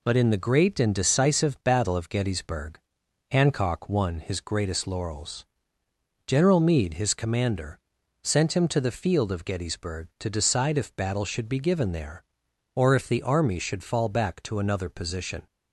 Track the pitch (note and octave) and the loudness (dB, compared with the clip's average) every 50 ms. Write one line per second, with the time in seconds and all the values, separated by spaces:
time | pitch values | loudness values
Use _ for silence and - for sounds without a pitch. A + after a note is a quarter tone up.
0 | _ A#2+ A#2+ B2+ A#2+ A#2 G#2+ F#2+ - A#2 B2+ D3 F3 G#3 - - B2 G#2+ G2 G2 | _ 2 2 4 4 4 2 2 0 2 2 4 4 2 2 0 0 0 2 0
1 | F#2+ - - - C3 D3 D3 - - D3 C3+ _ _ B2 - B2+ - F2+ F2+ F2+ | 0 0 2 2 2 2 2 2 0 0 -2 _ _ 2 2 2 2 0 0 -2
2 | E2+ - - G2+ G2 G2 F#2 F2 - - E2 D#2 D2+ D#2 D#2 _ _ _ _ _ | -4 -2 -2 -2 -2 -2 -4 -4 -6 -8 -8 -8 -8 -10 -14 _ _ _ _ _
3 | _ _ _ _ _ _ - C3+ C#3 D3 - - G2+ F2+ E2 - - - G2 G2+ | _ _ _ _ _ _ 2 4 4 4 4 2 0 -2 -2 -4 -4 -2 0 0
4 | G2 F2 E2+ D#2+ - - G2 - _ - G#2+ G#2 G#2 F#2 F2 - - F#2+ F#2 F2+ | 0 0 -2 -6 -6 -6 -8 -8 _ -4 -2 -2 -2 -2 -4 -4 -4 -4 -4 -4
5 | F2 E2+ D#2 D2 D2+ - - - - _ _ _ _ _ _ _ _ _ _ _ | -4 -6 -8 -10 -12 -14 -14 -16 -18 _ _ _ _ _ _ _ _ _ _ _
6 | _ _ _ _ _ - C3 C#3 F3 G3 F#3+ E3+ D#3+ E3+ E3+ C3+ G2 E2+ D#2 E2 | _ _ _ _ _ 0 2 4 6 6 6 6 6 4 4 4 2 0 -2 -4
7 | G#2 G2+ - - - A2+ A#2 A#2+ B2 B2 G#2+ E2+ D2+ D2+ E2 _ _ _ _ _ | -2 -2 -2 -2 -2 -2 0 0 0 0 -2 -2 -6 -12 -14 _ _ _ _ _
8 | _ _ _ _ _ - - D3 D#3 D#3 - F3+ F3 E3 - D3+ B2 B2 - - | _ _ _ _ _ 0 2 2 2 4 2 2 0 2 2 0 0 0 -4 -2
9 | - F#3 F#3 D#3 A#2 F#2+ F#2+ E2+ - - F#2+ F2 F2 E2+ - - - F2 D#2+ D#2+ | -2 0 2 2 2 0 -2 -6 -4 -6 -6 -6 -6 -6 -8 -8 -8 -10 -8 -8
10 | D#2+ - _ _ - A2+ G2+ G#2+ - - - B2+ B2+ D3+ D#3 C#3+ A2+ - _ - | -12 -14 _ _ -8 -4 -2 0 0 0 0 0 0 0 0 -2 -2 -4 _ -6
11 | G2 F#2+ G2 G2+ G#2 - - - A#2 A2 C3 C3+ C3+ F3 F#3 D#3+ B2 F#2+ E2+ D#2+ | -4 -4 -2 -4 -4 -4 -4 -6 -4 -4 -4 -2 0 0 0 0 0 -2 -2 -4
12 | D2+ D2 D#2 - _ _ _ _ _ _ _ _ _ _ _ C3 B2+ C3 C3+ B2 | -6 -10 -12 -16 _ _ _ _ _ _ _ _ _ _ _ 2 4 4 4 4
13 | - - A#2+ - - B2 C3+ E3 D#3+ A#2 F#2 E2 - - - G2 - - A#2+ A#2 | 2 0 -2 -2 0 0 2 2 2 2 0 -2 -4 -6 -8 -8 -6 -4 -2 -2
14 | A#2 A2 G2 A#2 A2+ F#2 - - - - A2 G#2 G2+ G2+ G2+ F#2+ F#2 E2+ _ - | -2 0 0 0 -2 -2 -4 -8 -10 -6 -4 -2 0 0 0 -2 -4 -8 _ -8
15 | F2 E2 F2+ F#2 F2 - - E2+ - _ _ _ _ _ | -8 -6 -6 -6 -6 -8 -10 -10 -12 _ _ _ _ _